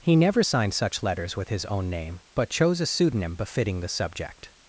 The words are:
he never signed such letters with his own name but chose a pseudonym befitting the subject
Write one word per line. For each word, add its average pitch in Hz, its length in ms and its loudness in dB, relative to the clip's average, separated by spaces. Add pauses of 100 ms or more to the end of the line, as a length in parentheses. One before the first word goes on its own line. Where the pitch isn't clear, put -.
he 170 120 6
never 190 260 6
signed 113 320 2
such - 300 -2
letters 90 340 -2
with 98 140 -4
his 101 160 -4
own 95 240 -2
name 87 320 -6 (120)
but 123 140 0
chose 170 320 2
a 165 60 -2
pseudonym 98 500 0
befitting 98 440 -2
the 87 80 -6
subject - 640 -8 (200)